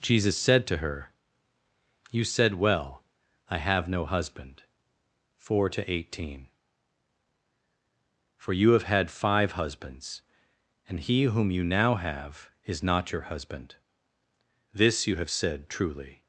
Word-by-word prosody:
Jesus 105 -5 +3
said 130 -1 +5
to 95 - -2
her, 70 -4 -7 1.0
"You 115 0 0
said 115 -2 +3
well, 90 -9 0 0.5
'I - - -3
have 95 -3 0
no 90 -2 -2
husband,' 65 -3 -6 0.7
four 100 -3 0
to 90 - -6
eighteen 80 -6 -7 1.9
for 95 - -5
you 105 +5 +5
have 115 -4 +6
had 95 -3 +1
five 105 -3 +2
husbands; 70 -6 -8 0.7
and - - -7
he 125 +2 +2
whom 110 -6 +1
you 90 0 -1
now 105 +8 +3
have 75 -5 -8 0.2
is - - -6
not 90 0 0
your - - -5
husband. - - -11 1.0
This 110 +2 +4
you - - 0
have - - -5
said 75 0 -2
truly." 70 -7 -6
90 Hz, 130 wpm, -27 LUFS, 75-105 Hz, 1.9 s, have